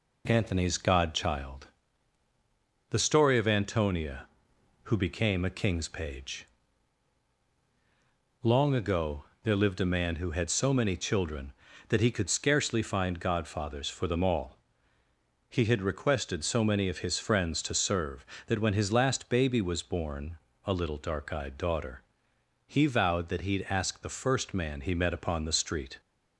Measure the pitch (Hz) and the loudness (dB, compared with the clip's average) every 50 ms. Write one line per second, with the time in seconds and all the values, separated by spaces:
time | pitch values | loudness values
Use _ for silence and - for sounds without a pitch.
0 | _ _ _ _ _ - 117 117 104 - 98 92 90 90 87 - - 104 92 87 | _ _ _ _ _ 2 2 2 2 0 0 0 0 0 -2 0 2 4 4 4
1 | 85 80 - - - 87 76 69 67 65 67 - - - _ _ _ _ _ _ | 4 2 -2 -2 -2 -2 -2 -2 -6 -10 -12 -16 -18 -20 _ _ _ _ _ _
2 | _ _ _ _ _ _ _ _ _ _ _ _ _ _ _ _ _ _ - 107 | _ _ _ _ _ _ _ _ _ _ _ _ _ _ _ _ _ _ 0 0
3 | - - - 151 151 139 131 117 101 110 107 104 101 - - 117 104 101 92 85 | 2 4 6 6 6 6 6 4 4 4 4 4 2 0 2 2 2 2 2 0
4 | 78 71 65 65 - _ _ _ _ _ _ _ _ _ _ _ _ - 120 95 | -2 -4 -8 -10 -14 _ _ _ _ _ _ _ _ _ _ _ _ -2 0 0
5 | 98 87 - - 113 107 98 90 90 95 - - - 104 87 82 82 - - - | 0 -2 0 0 0 0 2 0 0 -2 -2 0 0 0 0 0 -4 -6 -8 -8
6 | 82 73 67 65 67 - - - - _ _ _ _ _ _ _ _ _ _ _ | -8 -8 -8 -10 -10 -10 -12 -12 -14 _ _ _ _ _ _ _ _ _ _ _
7 | _ _ _ _ _ _ _ _ _ _ _ _ _ _ _ _ _ _ _ _ | _ _ _ _ _ _ _ _ _ _ _ _ _ _ _ _ _ _ _ _
8 | _ _ _ _ _ _ _ _ - 113 117 131 143 147 135 127 95 98 98 85 | _ _ _ _ _ _ _ _ 2 4 4 6 4 4 2 0 2 2 0 2
9 | 80 76 73 71 - - _ _ - 110 104 98 104 101 92 - 98 90 90 90 | 0 -2 -4 -6 -10 -16 _ _ 0 0 4 4 4 2 2 0 0 2 2 2
10 | 87 85 82 78 90 87 78 90 85 82 - - - 135 139 127 113 101 90 87 | 0 0 -2 -2 -4 -2 -2 -2 -2 0 0 0 0 2 2 2 2 0 -2 -2
11 | - - 117 101 92 78 76 71 67 69 - _ - - - - - _ 123 104 | -2 0 0 0 0 -2 -4 -8 -10 -12 -14 _ -20 -20 -20 -20 -2 _ 2 4
12 | 110 123 - - 98 - - - - 147 147 147 - - - 113 107 - - 98 | 4 2 2 0 -2 0 -2 0 2 2 2 2 2 0 0 -2 -2 0 0 0
13 | 92 92 92 82 - 92 87 85 82 - - 85 76 73 73 71 69 - - - | 0 0 -2 -2 0 0 0 0 -2 -4 -6 -6 -6 -6 -6 -8 -8 -8 -6 -4
14 | - 82 85 85 90 92 87 73 65 - - _ _ _ _ _ _ _ _ _ | -2 -2 0 2 2 2 2 0 -2 -6 -14 _ _ _ _ _ _ _ _ _
15 | _ _ _ _ _ _ _ _ _ _ - - 117 104 120 101 95 98 92 - | _ _ _ _ _ _ _ _ _ _ 0 0 4 4 2 2 2 -2 -2 0
16 | - 143 139 110 - - 95 78 - - - 120 110 107 104 101 98 92 87 - | 2 2 2 2 0 -4 -6 -4 -4 -2 0 2 2 2 2 2 0 -2 -2 -4
17 | - 90 - - - - 113 98 90 82 80 - - - 85 - - - 104 92 | -4 -4 -4 -4 0 2 2 2 2 0 -2 -4 -6 -2 -2 -2 0 0 0 0
18 | 78 71 67 69 - - - - - - 117 104 110 110 95 107 107 95 110 120 | -2 -4 -8 -12 -16 -18 -18 -18 -4 -4 -2 0 2 2 2 2 0 2 2 2
19 | 131 135 131 - - _ 123 120 135 131 123 117 95 87 87 82 - _ 95 87 | 4 2 0 -4 -4 _ 0 2 2 2 2 0 0 0 -2 -4 -4 _ -4 -4
20 | 80 76 71 69 73 80 82 - _ _ _ _ _ 104 98 87 85 78 76 73 | -2 -4 -6 -6 -8 -10 -12 -14 _ _ _ _ _ -2 0 0 0 -2 -4 -6
21 | - 87 78 73 - - 80 76 71 69 67 71 90 87 82 76 67 65 - - | -4 -4 -6 -6 -6 -6 -6 -6 -6 -8 -8 -4 -2 -2 -2 -2 -4 -8 -12 -14
22 | _ _ _ _ _ _ _ _ _ _ _ _ _ _ - 139 151 147 117 117 | _ _ _ _ _ _ _ _ _ _ _ _ _ _ 2 2 2 4 2 2
23 | 98 90 85 87 85 85 90 87 87 98 98 95 92 - 98 95 90 - - - | 2 4 2 0 -2 -2 -4 -4 -2 -2 -2 -2 -2 -2 -2 0 -2 -2 -6 -8
24 | - 82 - - - 127 131 123 - - - 95 82 76 73 71 69 95 90 85 | -12 -12 -10 -4 -2 0 0 0 -2 -4 -4 -4 -4 -4 -6 -6 -4 -2 0 2
25 | 90 87 82 82 - - 87 82 78 80 78 - - - 85 78 67 67 - - | 0 0 0 -2 -4 -2 -2 -2 -2 -2 -2 -2 -2 -2 -4 -6 -6 -8 -14 -20
26 | _ _ _ _ _ _ _ | _ _ _ _ _ _ _